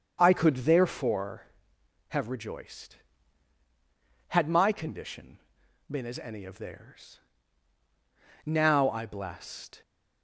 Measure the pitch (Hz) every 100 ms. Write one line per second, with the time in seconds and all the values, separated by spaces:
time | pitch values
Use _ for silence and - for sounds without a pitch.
0 | _ - 175 180 165 131 127 165 180 -
1 | 127 101 98 104 - _ _ _ _ _
2 | _ 147 113 123 107 76 - - - -
3 | _ _ _ _ _ _ _ _ _ _
4 | _ _ _ 180 151 170 202 208 160 92
5 | 80 - 64 - _ _ _ _ _ 139
6 | 120 123 123 110 95 92 101 90 117 -
7 | - - _ _ _ _ _ _ _ _
8 | _ _ _ - - 156 156 147 135 113
9 | 113 101 92 90 - - - - _ _
10 | _ _